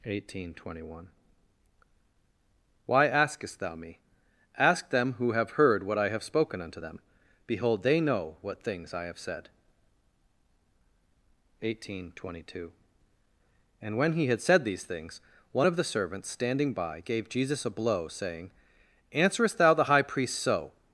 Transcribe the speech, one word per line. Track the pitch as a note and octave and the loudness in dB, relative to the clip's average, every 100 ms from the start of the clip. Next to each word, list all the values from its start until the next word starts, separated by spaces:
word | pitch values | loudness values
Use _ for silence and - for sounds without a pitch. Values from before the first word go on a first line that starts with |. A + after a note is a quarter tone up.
Eighteen | A2 G#2 - F#2+ F2 | -6 -8 -8 -10 -10
twenty | E2 F2+ D#2+ D#2+ | -12 -12 -12 -12
one. | E2 F#2 _ _ _ _ _ _ _ _ _ _ _ _ _ _ _ _ _ - | -14 -18 _ _ _ _ _ _ _ _ _ _ _ _ _ _ _ _ _ 2
Why | B2+ | 4
askest | C#3+ C#3 D3 - G2+ - | 6 4 2 0 -12 -8
thou | F#2 | -8
me? | E2 E2 - _ _ _ _ _ - | -8 -14 -16 _ _ _ _ _ 2
Ask | C#3+ F3 - | 2 2 0
them | B2+ B2+ A#2+ | 0 0 0
who | A#2+ | 0
have | A2+ A2+ | 0 -2
heard | - D3 G2+ | 4 4 4
what | F#2+ G#2 | 0 0
I | G2+ | 0
have | A2 | -2
spoken | - D#3 D#3 F#2+ | -2 -2 0 -4
unto | E2+ E2+ | -8 -10
them. | D#2+ E2 _ _ _ _ - | -12 -14 _ _ _ _ -6
Behold | G#2+ A#2 G#2+ | 0 2 2
they | B2 D#3+ | 4 4
know | D#3 A2 D#2+ D#2 | 2 0 -2 -8
what | G2 F#2 | -10 -6
things | A#2+ F#2 E2 | -6 -8 -8
I | F2 | -8
have | E2+ E2 | -8 -8
said. | - E2 - _ _ _ _ _ _ _ _ _ _ _ _ _ _ _ _ _ _ _ _ _ | -8 -8 -12 _ _ _ _ _ _ _ _ _ _ _ _ _ _ _ _ _ _ _ _ _
Eighteen | A2+ A2 - G2 F2 | -6 -6 -10 -10 -12
twenty | - F#2+ E2+ E2 | -12 -12 -12 -12
two. | F2+ E2+ _ _ _ _ _ _ _ _ _ _ _ | -12 -12 _ _ _ _ _ _ _ _ _ _ _
And | G#2+ G#2+ | -6 0
when | D#3 | 0
he | E3 C3+ | 2 2
had | A#2 | 2
said | - F3+ | 6 4
these | A2+ F2+ | 4 -4
things, | - E2+ D#2+ - _ _ _ | -6 -10 -10 -18 _ _ _
one | B2 | 2
of | F3 E3+ | 2 2
the | |
servants | D#3+ A2 F2+ F#2+ - | -2 -2 -2 -4 -10
standing | - B2 C3+ D3 | -4 -2 0 0
by | G2 E2+ D#2 | -2 -6 -8
gave | E2+ A2+ G2+ | -4 -4 -2
Jesus | A#2+ C3+ D3 | -2 -2 -2
a | A#2+ | -4
blow, | G2 A2+ G2 D#2+ | -2 0 0 -2
saying: | - G2 E2 F#2 _ _ _ _ _ _ | -6 -6 -6 -12 _ _ _ _ _ _
Answerest | D3 F#3 - A3+ - | 2 2 4 0 6
thou | E3 | 6
the | D#3 C#3+ | 6 6
high | C#3+ | 4
priest | C#3 - B2+ - | 4 -2 -2 -2
so? | - F#2+ C#2 _ _ | 0 0 -2 _ _